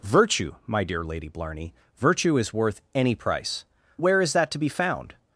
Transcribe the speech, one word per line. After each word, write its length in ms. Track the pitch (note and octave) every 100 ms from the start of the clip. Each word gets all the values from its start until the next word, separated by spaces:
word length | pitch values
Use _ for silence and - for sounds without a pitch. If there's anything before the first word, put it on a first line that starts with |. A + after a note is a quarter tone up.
Virtue, 540 | G2+ D3+ A3+ - D#2 -
my 180 | - G#2+
dear 200 | F2+ E2+
Lady 240 | E2 D#2+ D2+
Blarney, 460 | E2 D#2+ D#2 E2 _ _
virtue 400 | _ C3 F3 F3
is 160 | C#3+ G#2+
worth 300 | G#2+ A2 G2+ _
any 180 | C3+ B2+
price; 520 | A2 G#2+ D2+ - - - _ _ -
where 260 | F3 F#3+
is 100 | F3
that 180 | E3+ D#3
to 80 | D3
be 100 | D3+
found? 460 | - F3+ F#2+ - - _